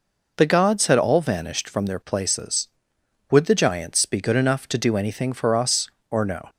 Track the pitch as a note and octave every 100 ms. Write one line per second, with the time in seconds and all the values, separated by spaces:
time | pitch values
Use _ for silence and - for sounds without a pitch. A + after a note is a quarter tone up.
0 | _ _ _ - D#3 F3 G3 G#3+ - B2+
1 | - D#3+ D3+ F2+ E2 E2+ - G#2+ G2 F#2
2 | - G2+ F#2+ - - - - _ _ _
3 | _ _ _ C#3 E3 G#3 C#3 F2 E2 -
4 | - G#2 A2+ A#2+ C3 C3+ - B2 A#2+ G#2
5 | G#2 - B2+ B2+ A#2 A2+ B2 - - _
6 | _ A2+ G#2 E2+ -